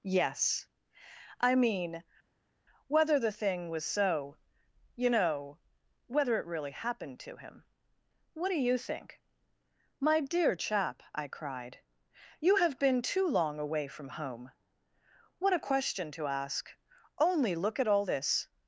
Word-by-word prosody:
Yes... 190 -1 +2 0.7
I 250 +1 +5
mean, 190 -10 +2 0.9
whether 310 0 +5
the 225 -4 0
thing 190 -5 -2
was 160 -1 -4
so, 155 -5 0 0.6
you 245 -1 +1
know... 150 -10 +1 0.5
whether 250 -3 +2
it - - -5
really 160 -4 -4
happened 240 +10 -6
to - - -11
him.... - - -16 0.7
What 355 +4 -2
do - - +1
you 250 -5 +2
think? - - -8 0.8
My 310 +2 +4
dear 325 - +2
chap, 200 +2 -1
I 150 -1 -4
cried, 130 -4 -9 0.6
you 385 +5 +6
have 340 -8 +2
been 260 -3 +3
too 380 +9 +1
long 155 - +1
away 150 -1 -2
from 140 0 -11
home. 130 -3 -8 0.9
What 390 0 +3
a 345 - -1
question 265 - 0
to 150 -1 -4
ask! 140 0 -3 0.5
Only 295 - +3
look 210 +8 -1
at 250 - +2
all 205 -1 +4
this. 145 -7 0
205 Hz, 140 wpm, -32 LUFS, -, 0.9 s, you